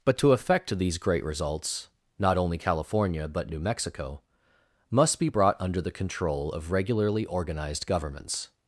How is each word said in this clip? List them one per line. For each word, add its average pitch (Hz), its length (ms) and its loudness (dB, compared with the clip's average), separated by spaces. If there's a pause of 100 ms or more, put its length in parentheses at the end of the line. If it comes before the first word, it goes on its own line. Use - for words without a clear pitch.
But 135 160 2
to 139 120 6
effect - 460 2
these 90 200 2
great 85 260 0
results 80 640 -4 (300)
not 95 180 4
only 87 180 2
California, 82 720 0
but 73 220 -4
New 80 100 -6
Mexico, 80 640 -6 (720)
must 143 260 4
be 165 100 0
brought 101 320 4
under 92 220 -2
the 87 120 -4
control 80 600 -2
of 80 180 -8
regularly 104 580 0
organized 85 600 -4
governments. 80 640 -4 (180)